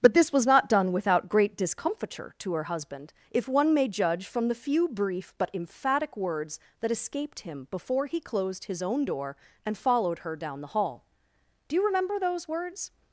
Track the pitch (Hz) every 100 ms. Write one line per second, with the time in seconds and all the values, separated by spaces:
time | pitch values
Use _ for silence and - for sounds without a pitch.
0 | 240 330 330 277 240 269 - 208 185 180
1 | 208 180 175 214 208 - 180 - 330 427
2 | - - - _ 190 165 147 170 147 139
3 | 143 _ _ - 269 262 311 302 269 202
4 | 175 175 190 240 233 233 285 302 339 202
5 | 202 185 - _ 185 180 170 - 269 277
6 | 311 214 185 156 156 - _ _ 220 226
7 | - 285 294 - 175 147 131 185 - 254
8 | 277 330 - 208 190 185 - 175 180 262
9 | 277 143 139 143 _ _ - 220 262 247
10 | 185 170 170 156 156 139 143 214 180 120
11 | _ _ _ _ _ _ _ 330 415 381
12 | 370 403 359 349 330 320 359 381 - _
13 | _